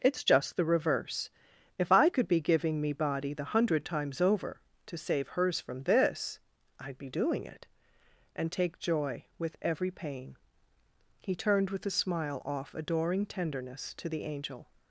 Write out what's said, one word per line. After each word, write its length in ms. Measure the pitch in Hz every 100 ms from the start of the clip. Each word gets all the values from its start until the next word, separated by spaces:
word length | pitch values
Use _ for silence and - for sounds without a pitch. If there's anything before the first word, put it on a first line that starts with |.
"It's 220 | 277 -
just 320 | - 139 -
the 100 | -
reverse. 640 | 160 170 156 127 - - - _ _ _ _ -
If 140 | 180
I 180 | 190 311
could 180 | 269 185
be 140 | 165
giving 400 | 151 160 165 156
me 100 | 147
body 440 | 143 151 139 139
the 80 | 147
hundred 420 | 139 220 233 156
times 340 | - 160 143 135
over 400 | 180 208 - - _ _ -
to 100 | 156
save 300 | - 147 139
hers 300 | - 180 -
from 240 | - 131
this, 560 | 135 226 226 - - - _ _ _ -
I'd 180 | 131 131
be 140 | 139
doing 340 | 147 285 202
it 220 | - - - _ _ _ _ _ _
and 160 | - 165
take 280 | - 180 -
joy 480 | - 160 143 120 - _
with 200 | 165 -
every 300 | 170 160 185
pain." 460 | 180 160 135 131 131 _ _ _ _ _ _ _ _
He 160 | -
turned 340 | 180 214 202 196
with 160 | 196
a 60 | 202
smile 500 | - - 175 147 143
off 300 | - 143 139
adoring 540 | - 151 165 165 190 202
tenderness 680 | - 165 139 127 131 -
to 140 | - 165
the 140 | 156
Angel. 480 | 151 147 143 127 - _ _